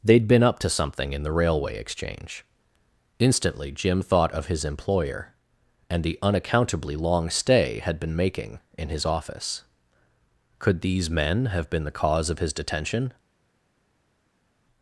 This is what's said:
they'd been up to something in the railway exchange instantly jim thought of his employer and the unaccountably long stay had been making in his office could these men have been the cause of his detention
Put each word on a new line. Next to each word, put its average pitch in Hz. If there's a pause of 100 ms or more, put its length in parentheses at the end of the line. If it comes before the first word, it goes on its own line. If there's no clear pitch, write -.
they'd 113
been 117
up 120
to 90
something 71
in 71
the 73
railway 80
exchange - (760)
instantly 87
jim 90
thought 85
of 80
his 80
employer 76 (560)
and 87
the 82
unaccountably 98
long 82
stay 80
had 82
been 82
making 82 (180)
in 78
his 73
office - (920)
could 87
these 92
men 82
have 90
been 80
the 73
cause 80
of 76
his 82
detention 85 (1700)